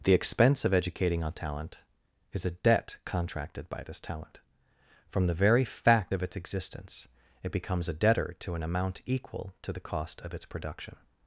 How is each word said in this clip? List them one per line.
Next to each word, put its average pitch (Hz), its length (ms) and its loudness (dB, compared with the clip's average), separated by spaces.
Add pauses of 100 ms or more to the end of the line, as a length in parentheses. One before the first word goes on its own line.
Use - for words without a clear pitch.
The 98 100 6
expense 123 520 4
of 95 80 4
educating 87 500 0
on 78 100 -2
talent 76 460 -6 (540)
is - 100 -4
a 90 80 0
debt - 540 2
contracted 78 640 -4
by - 140 -8
this - 160 -10
talent. - 400 -8 (720)
From 92 160 2
the 87 80 2
very 107 280 6
fact 113 520 4
of 92 100 0
its 92 140 -6
existence, - 720 -6 (340)
it 90 80 -4
becomes 85 380 -2
a 82 60 -2
debtor 85 460 2
to 90 140 -6
an 82 80 -4
amount 90 440 -2
equal 110 560 -6
to 98 100 -6
the 87 80 -6
cost - 420 -6
of 82 120 -8
its 82 120 -10
production. - 500 -10 (300)